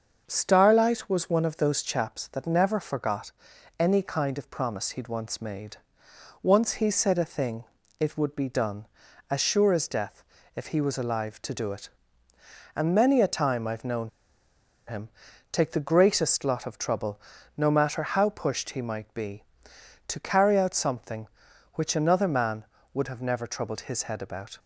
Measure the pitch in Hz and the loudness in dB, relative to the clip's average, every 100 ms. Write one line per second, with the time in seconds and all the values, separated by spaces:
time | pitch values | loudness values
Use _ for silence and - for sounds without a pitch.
0 | _ _ - - - 185 202 226 226 233 | _ _ -8 -6 2 6 8 8 4 0
1 | - 185 - 165 160 151 147 143 - 139 | -2 -2 0 0 0 0 0 0 -2 -2
2 | 110 - - 131 165 165 190 214 - 127 | -2 -6 -8 -6 0 2 2 0 -4 -4
3 | - 104 - _ - - - - 175 196 | -2 -4 -8 _ -20 -20 -20 0 2 2
4 | 190 165 139 135 - - 127 101 - - | 0 -2 -2 -4 -10 -4 -4 -2 -6 -6
5 | 120 113 110 - 110 98 107 - _ _ | -6 -6 -6 -8 -8 -8 -12 -16 _ _
6 | - - - - 180 208 233 - 214 - | -20 -20 -20 -4 4 4 4 0 0 2
7 | 202 175 160 - 127 113 - _ _ _ | 2 2 0 -2 -4 -4 -12 _ _ _
8 | 156 - 147 147 135 127 107 101 110 _ | -4 0 -2 -2 -2 0 -2 -4 -14 _
9 | - - _ 139 - 202 208 175 - 117 | -20 -20 _ -2 0 4 4 4 0 -4
10 | 101 _ _ _ _ - - 156 143 131 | -4 _ _ _ _ -10 -4 0 0 -2
11 | 120 113 110 - - 127 107 98 - _ | -2 -2 -4 -8 -10 -4 -4 -6 -12 _
12 | _ _ _ _ - - - - 160 190 | _ _ _ _ -20 -20 -12 -2 2 4
13 | 254 277 190 - 143 120 110 113 127 120 | 4 4 2 2 0 0 -4 -6 -4 -4
14 | 113 _ _ _ _ _ _ _ - 110 | -4 _ _ _ _ _ _ _ -10 -10
15 | 110 _ - - _ - 160 170 143 165 | -10 _ -20 -20 _ -2 0 0 2 6
16 | 196 - 156 - 139 123 127 - - 113 | 6 4 -2 -2 -2 -2 -6 -8 -4 -2
17 | 107 104 - - - - 151 151 147 - | -2 -6 -18 -20 -16 0 2 4 2 -2
18 | 147 196 208 202 160 - - 135 117 107 | -2 0 0 0 -2 -2 -6 -8 -6 -6
19 | 104 - 104 101 _ _ - - - - | -8 -8 -6 -8 _ _ -20 -20 -20 -20
20 | - - - 190 202 202 190 - 147 123 | -10 -10 0 4 6 4 2 0 -2 -4
21 | - 110 110 _ - - _ - 160 160 | -8 -12 -12 _ -20 -20 _ -6 -2 0
22 | 151 180 196 135 117 110 - _ _ 135 | 4 4 2 2 0 -4 -10 _ _ -4
23 | 139 120 127 123 120 - 113 110 - 120 | -4 -4 -4 -4 -4 -6 -6 -6 -6 -6
24 | - 107 95 92 98 - | -6 -8 -6 -10 -10 -18